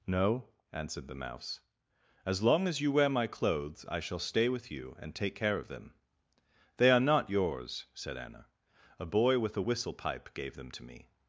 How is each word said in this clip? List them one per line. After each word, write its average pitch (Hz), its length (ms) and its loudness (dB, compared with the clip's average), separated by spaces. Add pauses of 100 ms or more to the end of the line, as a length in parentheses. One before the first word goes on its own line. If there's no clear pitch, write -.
"No," 98 400 2 (260)
answered 78 340 -8
the 69 60 -10
mouse; 64 460 -10 (640)
"as 95 160 -2
long 156 260 4
as 143 140 -2
you 143 100 2
wear 143 160 4
my 127 200 0
clothes 78 600 -2
I 87 120 -4
shall 87 180 -6
stay 117 320 2
with 127 220 -4
you 65 280 -10
and 78 140 -10
take 101 220 -2
care 104 240 0
of 67 80 -10
them." 57 260 -12 (840)
"They 123 120 8
are 127 100 8
not 143 300 4
yours," 80 640 0
said 67 240 -8
Anna; 57 300 -14 (500)
"a - 80 -6
boy 113 320 4
with 110 180 0
a 101 60 0
whistle 95 320 -2
pipe - 420 -6
gave 67 220 -6
them 64 160 -12
to - 120 -14
me." 60 260 -18 (200)